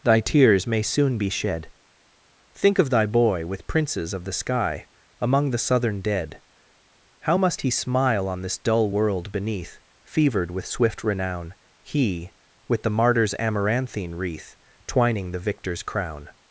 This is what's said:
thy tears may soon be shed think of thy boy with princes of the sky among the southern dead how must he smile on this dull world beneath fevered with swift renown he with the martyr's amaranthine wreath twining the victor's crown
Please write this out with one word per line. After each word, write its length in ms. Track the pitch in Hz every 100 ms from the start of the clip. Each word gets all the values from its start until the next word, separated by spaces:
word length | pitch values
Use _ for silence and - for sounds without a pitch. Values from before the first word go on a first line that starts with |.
thy 160 | 127 113
tears 460 | - 147 123 98
may 160 | 117 113
soon 380 | 107 - 139 120
be 100 | 98
shed 400 | - 107 82 80 _ _ _ _ _ _ _ _
think 240 | - 202 196
of 100 | 139
thy 160 | 123
boy 400 | 107 117 117 90
with 220 | 82 95 -
princes 480 | 160 156 98 82
of 100 | 98
the 80 | 92
sky 540 | - - 127 92 76 - _ _ _
among 320 | 120 139 143
the 80 | 120
southern 420 | - 127 117 101
dead 400 | 104 98 80 - _ _ _ _ _ _ _ _
how 160 | - 180
must 260 | 185 -
he 80 | 131
smile 560 | - 135 127 135 107 95
on 140 | 92
this 160 | 92 -
dull 340 | - 113 107
world 440 | 101 107 95 95
beneath 480 | 98 104 101 85 - _ _
fevered 480 | - - 147 110 87
with 140 | 90 -
swift 360 | - 113 -
renown 500 | 110 98 92 87 85 - _ _
he 480 | - 151 117 87 87 _ _ _ -
with 160 | 117
the 60 | 113
martyr's 440 | 107 120 120 107 -
amaranthine 760 | 113 104 101 120 131 107 87
wreath 400 | 85 92 80 - - _ _ -
twining 440 | 131 120 110 90
the 100 | 87
victor's 420 | 92 - 95 85
crown 460 | - 107 87 73 73 - _